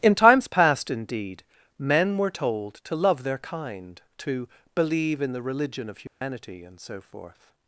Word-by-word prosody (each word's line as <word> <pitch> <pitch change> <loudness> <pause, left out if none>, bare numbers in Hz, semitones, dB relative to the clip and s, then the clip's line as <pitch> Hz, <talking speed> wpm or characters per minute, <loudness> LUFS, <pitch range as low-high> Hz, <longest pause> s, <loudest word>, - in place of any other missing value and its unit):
In 215 -2 +7
times 235 +5 +9
past, 160 -6 +4
indeed, 110 -5 -7 0.3
men 165 +8 +2
were 200 -1 0
told 105 - -4
to 165 - -5
love 180 -4 +2
their 135 +1 -4
kind, 100 - -11 0.2
to 130 -3 -5 0.3
believe 160 -2 0
in 135 -3 -2
the 125 - -7
religion 130 -2 -5
of 105 - -14
humanity, 120 -9 -11
and 90 0 -21
so 95 - -12
forth. - - -19
135 Hz, 165 wpm, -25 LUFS, 110-165 Hz, 0.3 s, times